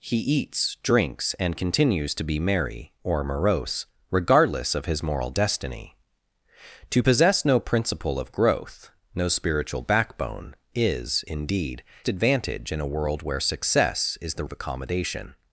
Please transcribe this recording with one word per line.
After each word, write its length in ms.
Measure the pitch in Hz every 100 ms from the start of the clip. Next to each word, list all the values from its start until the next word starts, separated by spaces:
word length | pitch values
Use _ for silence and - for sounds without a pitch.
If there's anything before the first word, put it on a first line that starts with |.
He 140 | - 117
eats, 600 | 110 147 - - - -
drinks 540 | - 117 78 58 -
and 200 | - 87
continues 600 | 85 92 - 139 90 73
to 80 | -
be 160 | 78 76
merry 520 | 87 95 64 57 - _
or 200 | - 78
morose 640 | 69 71 98 82 - - - _ _
regardless 680 | 92 87 139 147 69 -
of 120 | 73 76
his 160 | 76
moral 260 | 78 71 62
destiny: 680 | 65 - - 65 58 53 _ _ _ _ _ _ _ - - -
to 140 | 123
possess 420 | 123 120 175 196
no 160 | 151 127
principle 580 | - 117 113 - - 67
of 140 | 123
growth, 580 | - 113 80 - - - _ _
no 140 | 92 87
spiritual 540 | - 85 76 73 64
backbone 760 | 64 107 110 - 60 52 67 - _
is, 480 | 123 113 67 60 - -
indeed, 560 | 78 73 98 73 62 - - -
advantage 640 | 92 117 135 - 53 58
in 120 | 78
a 100 | 73
world 300 | 76 76 76
where 180 | 76 69
success 800 | - 78 - 147 80 - - -
is 140 | 82
the 100 | -
of 80 | 76
accommodation. 880 | - - 65 67 90 87 - - - _